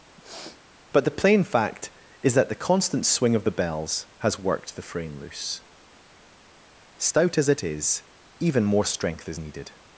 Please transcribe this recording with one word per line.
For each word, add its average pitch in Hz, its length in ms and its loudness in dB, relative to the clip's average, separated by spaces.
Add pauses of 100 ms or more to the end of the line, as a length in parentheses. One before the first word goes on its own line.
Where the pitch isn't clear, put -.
(920)
But 139 120 6
the 151 60 2
plain 202 320 4
fact - 480 -2 (300)
is 123 140 2
that 131 140 4
the 110 60 -4
constant 180 500 0
swing 117 300 2
of 101 100 0
the 110 60 2
bells 80 560 -4 (120)
has 104 200 0
worked 92 380 -4
the - 60 -10
frame 78 360 -8
loose. - 440 -12 (1300)
Stout - 400 2
as 143 120 2
it 139 140 2
is, 76 400 -4 (360)
even 135 240 2
more 104 220 4
strength - 420 -4
is 82 140 -8
needed. 76 360 -12 (240)